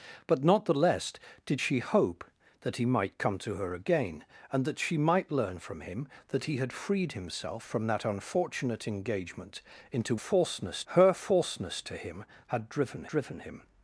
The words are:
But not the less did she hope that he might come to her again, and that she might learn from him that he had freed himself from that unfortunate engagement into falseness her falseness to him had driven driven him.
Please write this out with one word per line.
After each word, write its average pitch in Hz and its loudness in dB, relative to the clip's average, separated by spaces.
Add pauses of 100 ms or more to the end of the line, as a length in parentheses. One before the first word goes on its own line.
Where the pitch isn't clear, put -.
(260)
But 139 2
not 202 6
the 170 4
less 143 4 (320)
did 135 0
she 127 0
hope 120 2 (380)
that 117 -6
he 120 0
might 110 2
come 101 0
to 104 -6
her 90 -4
again, 95 0 (260)
and 135 2
that 151 -4
she - -2
might 165 2
learn 95 -2
from 82 -10
him 104 -8 (200)
that - -2
he 147 -2
had 127 -4
freed 190 -2
himself 92 -8
from 113 -2
that 107 0
unfortunate 120 -2
engagement 98 -6 (300)
into 120 0
falseness - 0
her 185 8
falseness - 0
to - -10
him 90 -10 (220)
had 113 -4
driven 123 -4
driven - -4
him. - -14 (160)